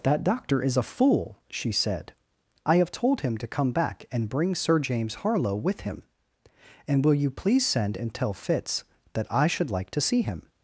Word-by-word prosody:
"That 145 Hz, +3 st, +2 dB
doctor 180 Hz, -, +1 dB
is 135 Hz, -1 st, +1 dB
a 130 Hz, -, +4 dB
fool," 265 Hz, -, +2 dB
she -, -, -3 dB
said. -, -, 0 dB, 0.5 s
"I 160 Hz, -, +5 dB
have 180 Hz, -1 st, +4 dB
told 250 Hz, +5 st, +1 dB
him 120 Hz, -5 st, -1 dB
to 115 Hz, -, -7 dB
come 130 Hz, +2 st, -1 dB
back 165 Hz, +6 st, -2 dB
and 115 Hz, -4 st, -2 dB
bring 165 Hz, +9 st, 0 dB
Sir 165 Hz, -1 st, +3 dB
James 120 Hz, -6 st, -2 dB
Harlow 205 Hz, -, 0 dB
with 105 Hz, -, -2 dB
him. -, -, -7 dB, 0.8 s
And 140 Hz, -1 st, +3 dB
will 150 Hz, 0 st, +6 dB
you 145 Hz, -1 st, +1 dB
please 245 Hz, -, +2 dB
send 105 Hz, -, +1 dB
and 115 Hz, -2 st, -6 dB
tell 105 Hz, -, -1 dB
Fitz 95 Hz, -, -2 dB, 0.3 s
that 110 Hz, -, -3 dB
I 135 Hz, +7 st, +4 dB
should 165 Hz, -, 0 dB
like 95 Hz, -1 st, -4 dB
to -, -, -2 dB
see 245 Hz, -, +3 dB
him? -, -, -7 dB
140 Hz, 205 wpm, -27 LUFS, 115-175 Hz, 0.8 s, will